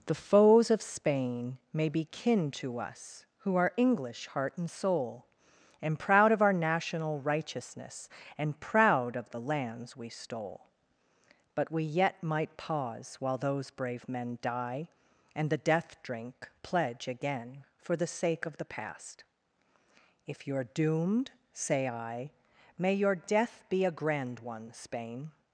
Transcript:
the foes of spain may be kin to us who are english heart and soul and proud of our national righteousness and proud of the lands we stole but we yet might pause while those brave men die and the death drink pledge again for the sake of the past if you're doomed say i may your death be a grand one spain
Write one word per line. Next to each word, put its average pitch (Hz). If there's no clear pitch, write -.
the 156
foes 214
of 214
spain 127
may 156
be 156
kin 202
to 123
us -
who 190
are 180
english 190
heart 139
and 170
soul 127
and 156
proud 208
of 208
our 202
national 160
righteousness 131
and 147
proud 147
of 120
the 117
lands 120
we 120
stole 107
but 147
we 160
yet 165
might 156
pause 127
while 131
those 139
brave 123
men 123
die 123
and 151
the 156
death -
drink 117
pledge 131
again 131
for 170
the 165
sake 170
of 156
the -
past -
if -
you're 135
doomed 165
say 135
i 117
may 185
your 196
death 214
be 185
a 180
grand 143
one 113
spain 120